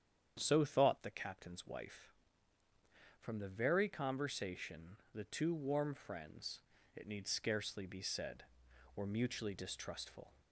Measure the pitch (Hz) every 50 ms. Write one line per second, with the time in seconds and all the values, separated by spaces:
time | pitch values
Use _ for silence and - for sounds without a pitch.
0 | _ _ _ _ _ _ _ - - - 147 156 151 - - 131 139 127 113 -
1 | - 107 - - - 101 95 - - 90 87 - - - 64 62 55 - - -
2 | - - - - _ _ _ _ _ _ _ _ _ _ _ _ _ _ - -
3 | - - - _ - - 113 104 101 98 95 104 113 135 165 190 208 196 - -
4 | 143 135 135 131 143 139 - - 113 95 90 - - - 90 80 80 85 101 -
5 | - - - 110 104 _ - - 151 170 170 156 139 135 143 147 147 147 139 -
6 | - - 101 85 78 80 85 82 - - - - _ _ - - - - _ -
7 | - 104 107 101 95 - - - - 113 110 107 - - - 107 98 90 95 92
8 | 95 - - - 85 67 62 - - - - - - - - - - - - -
9 | 101 101 101 113 123 120 - - 113 104 98 - 92 - - - - - 85 -
10 | - - - - - - - - _ _